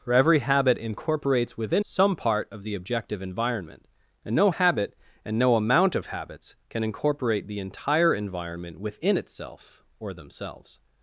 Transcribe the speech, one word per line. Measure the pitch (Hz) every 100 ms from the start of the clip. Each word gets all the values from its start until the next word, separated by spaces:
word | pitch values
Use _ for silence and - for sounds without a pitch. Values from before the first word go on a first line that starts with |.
For | -
every | 123 143 160
habit | 113 139 131 120
incorporates | 113 104 - 156 139 127 117 -
within | 107 175
some | 208 - 202 180
part | 117 107 -
of | 104
the | 101
objective | 101 92 117 - 98
environment, | 95 92 120 117 82 - _ _ _ _
and | 101
no | 120 202
habit | 165 180 131 101 _ - _ 107
and | 110
no | 127 117
amount | 110 139 190 117
of | -
habits | 90 80 76 - - _
can | 117
incorporate | 110 104 151 143 123 107 90
the | 101
entire | 95 - - 156 170
environment | 107 104 90 85 85 85 82
within | 104 - 160 160
itself | - - 67 - - _ _ _
or | 107
themselves. | 85 71 - 95 - - - _ _